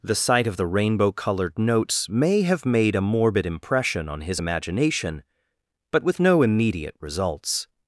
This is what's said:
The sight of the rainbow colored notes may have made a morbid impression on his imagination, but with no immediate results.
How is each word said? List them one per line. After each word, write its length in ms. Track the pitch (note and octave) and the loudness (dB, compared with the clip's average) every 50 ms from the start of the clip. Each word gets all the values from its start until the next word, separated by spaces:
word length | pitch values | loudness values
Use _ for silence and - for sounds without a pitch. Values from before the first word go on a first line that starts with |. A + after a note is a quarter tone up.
| - | -2
The 120 | - G#2+ | -2 -2
sight 320 | - - - B2 B2 A#2+ | -2 2 2 2 2 2
of 100 | A#2 F#2 | 0 -2
the 80 | F2+ F#2 | -2 -2
rainbow 480 | E2+ F2+ G2+ G#2 G#2+ A2 G2+ G#2 G2+ | 0 0 0 2 2 2 2 2 0
colored 460 | F#2+ - - A2 G2 F#2+ F#2 F2 - - | 0 -2 -4 -2 -2 -2 -2 -4 -2 -2
notes 500 | A2 A#2 A#2 A2+ A2 - - - - - | 0 2 2 2 0 0 -4 -4 -4 -2
may 320 | G2 A#2+ C#3+ F3 G3+ G#3 | 0 0 2 2 2 2
have 240 | F#3+ F3 F#3 E3 - | 2 0 0 0 0
made 300 | B2+ A#2+ A2+ A2 G#2+ G2+ | 0 2 4 2 2 2
a 60 | G2 | 0
morbid 440 | G2 G2+ A2 A2+ A2+ A2+ G2 G#2 E2 | 0 0 2 2 2 2 2 2 0
impression 640 | F2 E2+ D#2+ - - C3+ C3 B2 - - F2 D#2 D2+ | 0 -6 -6 -4 -2 -2 0 0 -2 -4 -4 -6 -6
on 120 | D2+ D2+ | -8 -8
his 180 | D#2 E2+ F#2 | -6 -6 -4
imagination, 880 | F2 E2+ E2+ E2+ E2 - E2+ F2 A2 D3+ D#3 D#3 - - F2 D#2 D2 - _ _ _ _ _ _ _ _ _ _ _ _ _ | -4 -2 -2 -4 -4 -4 -4 -2 0 0 0 0 -2 -4 -6 -8 -8 -14 _ _ _ _ _ _ _ _ _ _ _ _ _
but 140 | - D#3 - | -2 0 0
with 160 | F3 F3+ - | 0 0 2
no 220 | F3 F#3 F3+ E3 | 4 4 6 6
immediate 520 | C3+ A2 G#2+ A2 A2+ A2+ F#2 E2+ D2 - _ _ | 4 4 4 2 2 0 0 -2 -8 -10 _ _
results. 680 | - D2 D2 F2+ F#2+ F2+ D2+ C#2+ - - - - - _ _ _ _ | -12 -8 -4 -2 -2 -2 -4 -6 -6 -6 -6 -6 -6 _ _ _ _